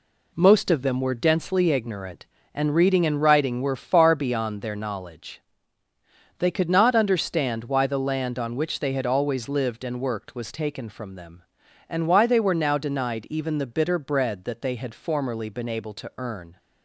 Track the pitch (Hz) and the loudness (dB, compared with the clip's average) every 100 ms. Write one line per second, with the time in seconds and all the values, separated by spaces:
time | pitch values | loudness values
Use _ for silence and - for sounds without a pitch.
0 | _ _ _ - 180 208 - 151 131 127 | _ _ _ 4 6 6 4 0 0 -2
1 | 131 123 160 160 - 190 180 135 117 101 | -2 0 2 2 0 0 2 0 -2 -8
2 | 95 85 - _ _ - 151 156 185 180 | -8 -12 -20 _ _ -2 0 4 4 4
3 | 165 147 151 151 135 120 135 131 - 180 | 2 2 4 4 4 -2 -2 -4 2 6
4 | 165 151 131 117 110 104 107 104 107 98 | 6 4 0 0 -2 -4 -6 -4 -4 -6
5 | 90 80 - - _ _ _ _ _ _ | -8 -14 -18 -20 _ _ _ _ _ _
6 | _ _ _ _ 180 175 165 185 233 233 | _ _ _ _ -2 0 2 4 4 4
7 | 208 180 - 165 135 113 117 135 135 139 | 2 0 0 -2 -2 -2 -2 0 0 0
8 | 135 135 127 127 117 120 156 - 139 135 | -2 -2 -2 -4 -4 -4 -4 -4 -2 -2
9 | 127 131 143 131 117 143 131 110 123 123 | 0 0 0 -2 -2 0 0 -2 -8 -4
10 | 131 110 - 123 110 - 151 139 113 - | -4 -4 -6 -10 -10 -6 -6 -6 -12 -10
11 | 101 95 85 85 _ _ _ _ _ 165 | -12 -12 -14 -18 _ _ _ _ _ -4
12 | 160 185 226 233 202 170 151 147 143 139 | 2 4 4 2 2 0 0 0 -2 -2
13 | 123 113 113 156 151 151 131 160 156 175 | -2 -4 -4 -6 -2 -4 -2 -2 0 -2
14 | 139 143 123 98 95 117 131 123 123 - | 0 0 0 -2 -8 -6 -6 -4 -8 -8
15 | - 151 131 113 110 107 120 113 104 104 | -4 -2 -2 -4 -6 -6 -4 -6 -6 -12
16 | 107 - 123 104 85 87 _ _ | -14 -8 -8 -8 -12 -20 _ _